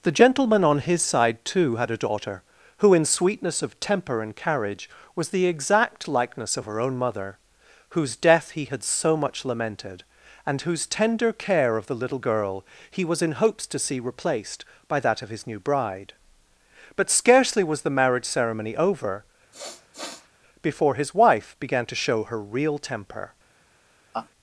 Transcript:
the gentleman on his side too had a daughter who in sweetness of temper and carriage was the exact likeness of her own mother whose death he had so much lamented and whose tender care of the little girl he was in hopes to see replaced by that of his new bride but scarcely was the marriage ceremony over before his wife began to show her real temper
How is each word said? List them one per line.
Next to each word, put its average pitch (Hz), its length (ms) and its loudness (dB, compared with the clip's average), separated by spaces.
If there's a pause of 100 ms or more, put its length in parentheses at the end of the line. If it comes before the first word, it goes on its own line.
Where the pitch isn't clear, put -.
the 180 80 2
gentleman 226 520 6
on 147 160 4
his 170 240 0
side 117 420 2
too 156 320 0
had 117 160 -2
a 110 60 -2
daughter 107 440 -4 (360)
who 202 160 6
in 165 100 6
sweetness 180 580 0
of - 200 -8
temper 156 400 -2
and 110 120 -8
carriage 110 560 -4 (240)
was 170 160 -4
the 185 160 0
exact 180 640 0
likeness 123 480 -2
of 131 100 -6
her 110 140 -6
own 131 180 -2
mother 107 400 -4 (520)
whose 143 260 -2
death 165 360 4
he 151 140 -6
had 131 200 -8
so - 320 0
much 143 260 -4
lamented 110 600 -6 (420)
and 143 160 -2
whose 170 260 -4
tender 226 460 0
care 143 420 0
of 107 120 -4
the 139 80 -4
little 127 240 -6
girl 104 440 -2 (260)
he 185 140 -4
was 165 180 -2
in 165 120 -2
hopes 214 340 0
to 139 120 -8
see 131 200 -4
replaced 120 640 -6 (240)
by 147 140 -2
that 117 200 0
of 104 80 -14
his 110 160 -12
new 110 140 -10
bride 104 540 -4 (840)
but 190 140 0
scarcely 240 540 6
was 156 180 -2
the - 80 -2
marriage 131 360 2
ceremony 110 520 -2
over 147 480 -2 (1400)
before 147 320 0
his 143 180 -4
wife 185 460 4
began 123 260 -2
to - 100 -12
show 110 280 0
her 113 160 -6
real 139 400 -4
temper 104 540 -12 (1080)